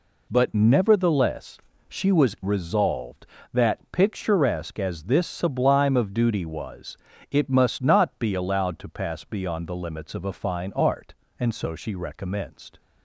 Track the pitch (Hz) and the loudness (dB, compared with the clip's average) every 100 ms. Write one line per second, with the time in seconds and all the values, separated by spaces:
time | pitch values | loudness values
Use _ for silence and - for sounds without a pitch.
0 | _ _ _ 120 123 104 110 143 202 208 | _ _ _ 0 2 4 6 6 4 4
1 | 175 147 110 - - - _ _ _ - | 4 2 0 -2 -14 -20 _ _ _ -2
2 | 190 180 127 - 95 101 85 107 98 67 | 2 4 4 2 -2 -2 0 0 0 -2
3 | 62 - - - - 120 117 101 _ - | -8 -16 -20 -20 -6 0 2 0 _ 0
4 | 208 - - 196 131 82 - - 95 85 | 0 0 0 2 2 0 -6 -4 -4 -4
5 | 82 143 180 - 170 127 131 139 143 131 | 0 0 0 -4 -4 2 2 4 2 2
6 | 101 104 117 104 82 78 67 62 - - | 0 0 2 0 -4 -6 -8 -12 -18 -20
7 | _ - - 143 143 127 127 - 127 196 | _ -20 -4 -2 2 2 2 0 2 2
8 | 180 _ 113 92 92 98 92 90 98 - | 2 _ -2 -2 -2 -2 -2 -4 -12 -8
9 | 92 82 - 104 92 82 85 90 87 78 | -6 -6 -8 -6 -4 -4 -4 -6 -6 -8
10 | - 98 95 - 101 87 95 - 147 - | -8 -6 -6 -4 -4 -4 -4 0 0 -2
11 | - - _ _ 120 - 95 82 - 92 | -12 -20 _ _ -4 -2 -6 -6 -8 -6
12 | 82 - 90 101 73 - - _ _ _ | -8 -8 -6 -6 -6 -12 -20 _ _ _